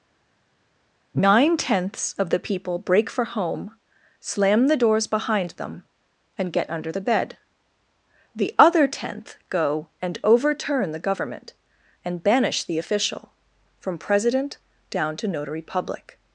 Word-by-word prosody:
Nine 230 +12 +6
tenths 195 - -1
of 195 -3 -1
the - - +2
people 180 -3 -4
break 200 +3 +2
for 250 - -1
home, 205 -2 -4 0.5
slam 210 +5 +3
the 310 - +5
doors 220 -4 +3
behind 215 -4 -1
them, - - -10 0.5
and 185 -3 -3
get - - -1
under 160 0 -5
the 195 +4 -4
bed. 230 +4 0 1.0
The - - -2
other 330 -4 +8
tenth 220 -5 -9
go 155 -3 -1
and 180 -1 -4
overturn 260 - +3
the 160 - -6
Government 195 +3 -4 0.5
and 175 -1 -6
banish 245 +5 +3
the 165 -2 -3
official, 205 +5 -2 0.5
from 180 -4 -5
president 235 - 0 0.3
down 155 0 -2
to 215 - -4
notary 155 -3 -4
public. 180 +3 -7
200 Hz, 130 wpm, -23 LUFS, 175-230 Hz, 1.0 s, other